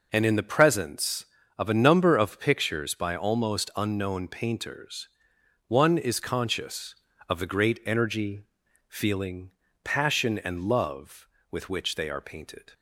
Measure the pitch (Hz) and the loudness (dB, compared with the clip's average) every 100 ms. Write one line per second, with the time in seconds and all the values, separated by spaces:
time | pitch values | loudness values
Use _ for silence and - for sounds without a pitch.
0 | _ 110 110 107 101 - 151 107 78 - | _ 2 2 2 0 6 6 6 -4 -6
1 | - - - _ _ - 98 110 131 180 | -6 -6 -10 _ _ -6 0 6 8 8
2 | 175 131 107 - 147 139 - 80 71 - | 6 4 2 0 -2 0 -2 -4 -6 -4
3 | 87 85 98 117 110 101 - - 104 104 | -4 -2 0 0 0 -2 -4 -4 -2 -2
4 | 98 92 90 - 117 113 - - - - | -2 -4 -6 -6 -4 -4 -8 -14 -14 -16
5 | - _ _ _ _ _ _ 117 160 170 | -16 _ _ _ _ _ _ 4 4 4
6 | 127 - - 127 113 - - - - - | 0 -4 -2 -2 0 -4 -6 -12 -14 -20
7 | _ _ - 85 90 98 110 113 101 113 | _ _ -6 -4 -2 2 2 0 -2 0
8 | 117 110 104 101 - _ _ _ _ - | 0 -2 -6 -8 -16 _ _ _ _ -4
9 | 107 98 95 90 95 _ _ _ - 139 | -2 0 -4 -8 -14 _ _ _ -4 0
10 | 147 139 123 104 90 87 92 120 80 67 | 0 0 -2 -2 -4 -4 0 0 0 -6
11 | 76 - _ _ _ 85 - 92 - - | -16 -20 _ _ _ -10 -6 -6 -4 -6
12 | 78 71 - 80 73 - - _ | -6 -6 -10 -16 -16 -20 -20 _